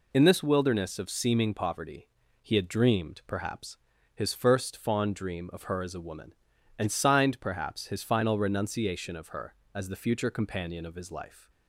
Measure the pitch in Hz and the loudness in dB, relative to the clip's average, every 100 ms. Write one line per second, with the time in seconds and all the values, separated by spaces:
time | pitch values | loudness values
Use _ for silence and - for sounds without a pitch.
0 | _ 135 156 185 147 143 135 110 92 - | _ 6 6 6 2 4 4 2 0 -6
1 | 95 - 123 117 110 101 90 82 78 71 | -8 -2 2 2 2 -2 -4 -4 -10 -12
2 | _ _ _ _ - 107 90 107 123 101 | _ _ _ _ 0 0 2 4 4 4
3 | 80 87 - 95 85 - - - _ _ | -2 -14 -10 -8 -8 -10 -16 -18 _ _
4 | _ - 104 - 127 127 - - - 104 | _ -6 -6 2 4 4 2 -6 -2 0
5 | 104 95 95 85 87 - - 95 92 92 | 0 -2 -6 -6 -8 -12 -4 -4 -4 -8
6 | 82 78 - _ _ _ _ - 107 - | -10 -12 -14 _ _ _ _ -4 -2 2
7 | 143 139 135 - - 90 76 - - 101 | 4 6 4 2 -6 -4 -8 -10 -10 -10
8 | - 113 110 107 101 101 104 - 104 87 | 0 2 2 2 2 0 -2 -2 -4 -4
9 | - 85 78 76 58 _ _ 101 95 95 | -8 -12 -10 -12 -12 _ _ -10 -8 -4
10 | 117 117 123 - 107 98 87 85 82 87 | -2 0 -2 -4 -6 -4 -6 -8 -8 -10
11 | 90 76 - - _ _ | -10 -12 -12 -18 _ _